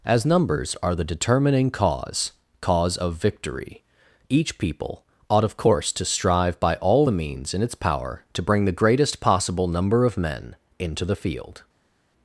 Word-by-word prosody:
As 115 +3 +2
numbers 170 0 +2
are 90 0 0
the 85 - -3
determining 130 - +2
cause - - -1 0.3
cause 90 0 +1
of 90 -2 -4
victory, 100 +5 -5 0.5
each 150 +4 +1
people 75 -2 -6 0.3
ought 105 +1 +4
of 110 - -2
course - - +3
to - - -5
strive 90 0 +1
by - - +2
all 135 +6 +4
the 145 - +4
means 75 -3 -5
in 100 +5 -1
its 120 -1 -3
power 60 - -3
to 95 - -4
bring 105 0 +2
the 95 - +2
greatest 110 +10 +3
possible 90 -1 +1
number 100 +8 +2
of 115 -6 -1
men 75 -8 -5 0.2
into 85 -4 -5
the - - -1
field. - - -8
95 Hz, 165 wpm, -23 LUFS, 85-120 Hz, 0.5 s, ought